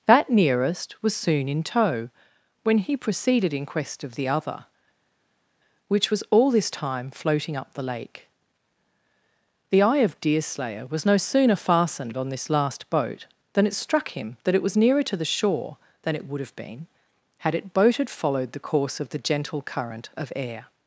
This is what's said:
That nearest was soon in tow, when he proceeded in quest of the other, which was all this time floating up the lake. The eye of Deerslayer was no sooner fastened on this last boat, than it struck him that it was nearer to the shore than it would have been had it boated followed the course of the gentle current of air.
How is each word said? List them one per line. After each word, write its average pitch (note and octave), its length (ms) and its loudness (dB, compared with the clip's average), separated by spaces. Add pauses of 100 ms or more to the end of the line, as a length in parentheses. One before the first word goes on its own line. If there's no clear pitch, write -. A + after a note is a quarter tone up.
That B3+ 220 8
nearest D#3 720 2
was G#3+ 140 0
soon C#3+ 320 0
in D3 160 -2
tow, C#3+ 460 0 (540)
when A3 160 4
he C4 180 -2
proceeded G#3+ 560 0
in C#3+ 120 -4
quest - 380 -6
of C3 120 -12
the C3+ 120 -4
other, C#3+ 380 -4 (1200)
which G3+ 240 0
was G#3 200 -2
all B3+ 200 6
this A3+ 200 2
time C3 400 -6
floating D3+ 460 -2
up - 160 -10
the C3+ 100 -6
lake. B2 440 -8 (1400)
The F#3+ 120 6
eye B3 140 4
of A3 220 2
Deerslayer C3 680 -2
was D3+ 180 -6
no G3+ 120 6
sooner B3+ 380 4
fastened D#3+ 600 0
on C3 120 -4
this C3+ 200 -8
last C#3+ 400 -2
boat, A#2+ 380 -2 (260)
than G3+ 120 4
it F#3+ 100 -2
struck - 340 -2
him A#2 340 -10
that F#3 120 2
it F#3+ 80 2
was F#3+ 140 0
nearer C4 260 4
to G#3 140 -4
the D#3+ 80 -4
shore D#3+ 520 -2 (260)
than D#3 120 -2
it - 100 -8
would C#3 140 -8
have C3 160 -10
been C3+ 320 -14 (520)
had D#3+ 160 -2
it - 160 -8
boated A#3 380 2
followed C3 420 -2
the D3 80 -10
course C#3 400 -2
of C#3 100 -6
the D3+ 80 -8
gentle D3 440 -4
current A#2 560 -8
of C#3 180 -10
air. A#2+ 320 -8 (180)